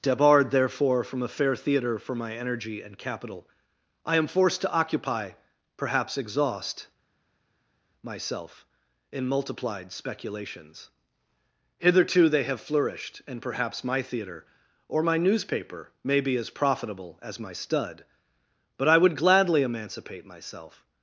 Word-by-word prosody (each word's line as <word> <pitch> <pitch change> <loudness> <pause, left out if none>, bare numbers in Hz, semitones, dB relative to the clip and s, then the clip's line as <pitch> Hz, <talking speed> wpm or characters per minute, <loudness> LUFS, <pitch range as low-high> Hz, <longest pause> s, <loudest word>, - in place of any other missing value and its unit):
Debarred 140 +1 +6
therefore 130 -1 +2
from 125 +5 -6
a 125 - -2
fair 135 +2 0
theatre 120 -5 0
for 130 - -7
my 115 -1 -6
energy 115 -3 -5
and 100 -2 -17
capital, - - -9 0.6
I 165 - +2
am 160 - +3
forced 185 +3 +2
to - - -2
occupy, 160 -1 -1 0.5
perhaps - - -1
exhaust, 135 +2 -3 1.2
myself - - -8 0.5
in 130 -2 -4
multiplied 115 -8 -4
speculations. 100 -7 -10 0.9
Hitherto 180 -1 +6
they 150 -3 +3
have 135 -4 -4
flourished, 150 -1 -3
and 125 -4 -9
perhaps 125 -2 -4
my 130 +1 0
theatre, 105 -10 -8 0.4
or 155 - +1
my 165 0 +2
newspaper, 195 +6 -1
may 140 +1 +3
be 135 -2 0
as 120 -3 -3
profitable 105 - -2
as - - -10
my - - -10
stud. - - -4 0.7
But 135 +3 +2
I 165 - +9
would 175 -1 +6
gladly 175 -1 +5
emancipate 115 -4 -7
myself. 80 -1 -14
130 Hz, 130 wpm, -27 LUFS, 115-150 Hz, 1.2 s, I